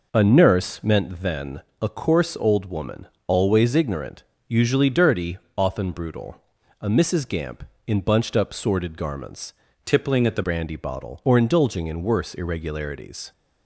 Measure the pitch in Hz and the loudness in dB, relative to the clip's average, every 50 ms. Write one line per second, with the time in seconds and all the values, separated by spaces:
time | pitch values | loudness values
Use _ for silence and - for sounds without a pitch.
0 | _ _ - 110 104 101 120 160 175 123 92 92 - - - - - 113 107 101 | _ _ 2 4 6 6 8 8 8 8 6 4 0 -4 -12 -6 0 2 2 2
1 | 82 87 92 82 92 92 80 69 71 69 67 87 _ _ _ _ 113 104 _ - | 0 -2 -10 -6 -4 -4 -4 -4 -6 -8 -10 -12 _ _ _ _ -6 -6 _ -4
2 | - - 160 170 170 - - - - 110 104 104 92 90 90 80 73 58 50 50 | 0 2 2 2 2 0 -4 -2 0 2 2 2 -2 -4 -8 -8 -8 -8 -10 -14
3 | - - _ _ _ - 92 92 95 98 107 110 117 120 123 160 160 123 95 78 | -16 -20 _ _ _ 0 2 2 4 4 4 4 4 4 2 0 0 0 -4 -4
4 | 67 - - - _ _ _ _ _ _ 117 113 120 117 127 135 139 139 123 170 | -6 -10 -12 -16 _ _ _ _ _ _ 0 2 2 2 2 2 2 2 4 4
5 | 180 160 117 90 85 85 90 - _ _ _ - 95 92 - - 98 92 82 85 | 4 4 4 0 -2 -6 -8 -10 _ _ _ 0 0 0 0 -2 -4 -4 -4 -6
6 | 85 80 - - 50 50 - _ _ _ _ _ _ _ _ _ - 101 107 147 | -8 -8 -8 -10 -14 -14 -16 _ _ _ _ _ _ _ _ _ -2 0 2 2
7 | 170 - 180 160 131 _ - 85 71 64 58 _ - - _ _ _ - 107 98 | 2 2 0 -4 -2 _ -6 -6 -6 -8 -10 _ -16 -20 _ _ _ -2 -2 -2
8 | 90 - 104 113 117 - - 113 98 - - - - 113 98 92 85 85 80 78 | 2 2 2 2 2 0 0 -2 -2 -2 -6 -6 -2 -2 0 0 -2 -6 -8 -6
9 | 80 76 71 69 62 - - - - - _ _ _ _ _ _ _ - - 139 | -8 -6 -6 -8 -12 -14 -14 -16 -16 -18 _ _ _ _ _ _ _ 0 0 0
10 | - 143 135 127 120 113 104 - 92 87 85 82 82 76 78 73 - 69 65 67 | 2 2 2 2 2 2 0 0 -2 -2 -2 -2 -4 -6 -8 -8 -8 -8 -8 -8
11 | 64 57 67 - _ 135 123 120 117 117 170 170 147 113 - 92 82 80 78 82 | -10 -12 -14 -4 _ 4 4 4 4 4 4 2 2 2 0 -4 -4 -4 -4 -4
12 | 87 107 117 92 - - - - 90 85 85 82 78 80 76 76 76 73 71 - | -2 0 0 0 -2 -4 -8 -8 -6 -4 -4 -4 -6 -6 -6 -6 -6 -6 -8 -10
13 | 50 - - - - - _ _ _ _ _ _ _ | -14 -16 -16 -16 -16 -18 _ _ _ _ _ _ _